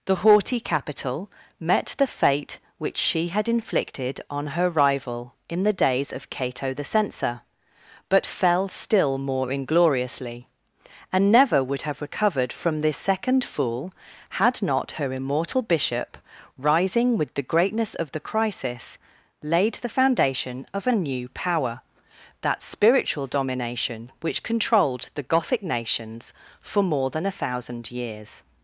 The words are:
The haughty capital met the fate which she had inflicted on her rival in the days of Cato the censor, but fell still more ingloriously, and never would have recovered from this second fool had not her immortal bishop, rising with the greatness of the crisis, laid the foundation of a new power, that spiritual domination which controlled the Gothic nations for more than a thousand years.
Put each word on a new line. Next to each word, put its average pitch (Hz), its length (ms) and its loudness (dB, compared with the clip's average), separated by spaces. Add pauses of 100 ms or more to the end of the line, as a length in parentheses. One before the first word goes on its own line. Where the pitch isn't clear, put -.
The 185 200 0
haughty 208 340 6
capital 151 680 -4 (300)
met 175 400 0
the 277 80 4
fate 143 500 0 (220)
which - 180 -4
she 165 300 0
had 202 200 -2
inflicted 151 720 -2 (120)
on 143 260 -4
her 180 100 2
rival 139 680 0 (120)
in 170 140 -4
the 202 160 2
days 135 340 2
of - 200 -10
Cato 131 420 -4
the 143 100 -6
censor, - 580 -2 (680)
but 190 160 4
fell 185 420 2
still 147 520 2
more 131 320 -2
ingloriously, 131 960 0 (680)
and 196 180 4
never 226 320 6
would 135 200 -2
have 151 180 -4
recovered 143 500 0
from 156 300 -2
this 151 160 0
second 254 480 0
fool 131 480 -2 (380)
had 226 320 2
not 139 300 0
her 135 200 -2
immortal 143 500 0
bishop, 139 540 -2 (400)
rising 185 640 2
with 156 160 -2
the 135 160 -6
greatness 202 440 0
of - 180 -6
the 151 100 -6
crisis, 196 760 -4 (440)
laid 175 320 0
the - 220 -8
foundation 143 760 0
of 196 160 -4
a 240 80 2
new 131 320 -2
power, 139 540 -2 (580)
that - 220 -2
spiritual 214 640 2
domination 123 840 -4 (140)
which - 220 -4
controlled 190 720 2
the 139 140 -6
Gothic 165 340 0
nations 117 720 -4 (300)
for - 200 0
more 143 280 2
than 160 160 -2
a 196 120 -4
thousand 123 540 -4
years. 113 520 -8 (200)